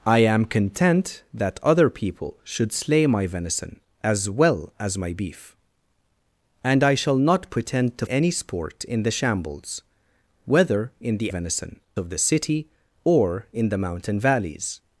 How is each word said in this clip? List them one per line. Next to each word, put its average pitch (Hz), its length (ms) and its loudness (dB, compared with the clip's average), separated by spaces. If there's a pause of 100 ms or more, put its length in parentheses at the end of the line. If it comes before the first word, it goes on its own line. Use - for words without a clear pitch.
I 113 140 6
am 110 260 4
content 170 760 0 (100)
that 104 280 -4
other 156 280 4
people - 540 -6
should - 300 -2
slay 156 320 2
my 107 220 2
venison 85 520 -6 (240)
as 104 260 0
well 110 500 0
as 98 180 -4
my 87 160 -4
beef; 92 420 -10 (1080)
and 135 200 2
I 139 120 4
shall 139 220 0
not 165 340 2
pretend 123 480 -2
to 117 80 -2
any 151 220 0
sport - 560 -8
in 113 160 -2
the 110 100 0
shambles, 87 680 -4 (640)
whether 123 540 2
in 110 180 -2
the 107 140 -2
venison 85 520 -6 (180)
of 87 140 -6
the 90 80 -6
city 156 500 0 (360)
or 107 480 2
in 113 160 0
the 98 100 -2
mountain 95 400 -4
valleys. 110 640 -2 (200)